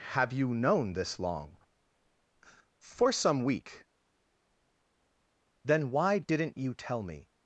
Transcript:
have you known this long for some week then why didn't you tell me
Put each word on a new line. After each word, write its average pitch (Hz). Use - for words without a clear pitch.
have 127
you 131
known 123
this 90
long 82
for -
some 147
week -
then 143
why 180
didn't 160
you 131
tell 120
me 78